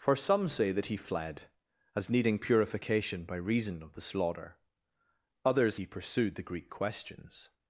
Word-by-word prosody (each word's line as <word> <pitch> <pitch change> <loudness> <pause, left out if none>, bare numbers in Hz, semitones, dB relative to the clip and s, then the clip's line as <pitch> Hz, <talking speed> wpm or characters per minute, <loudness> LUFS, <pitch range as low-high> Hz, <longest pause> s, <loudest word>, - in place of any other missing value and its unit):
For 140 - +4
some 190 +7 +6
say 120 -9 +5
that 100 +1 -1
he 105 - -4
fled, 80 -6 -7 0.5
as - - -2
needing 115 -3 +2
purification 110 -4 +1
by 90 +2 -9
reason 100 -2 -2
of 80 - -19
the - - -10
slaughter; 85 -1 -2 0.9
others 130 -5 +4
he 95 - -7
pursued 100 +3 0
THE - - -9
GREEK 85 -2 -10
QUESTIONS. - - -6
105 Hz, 155 wpm, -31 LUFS, 90-120 Hz, 0.9 s, some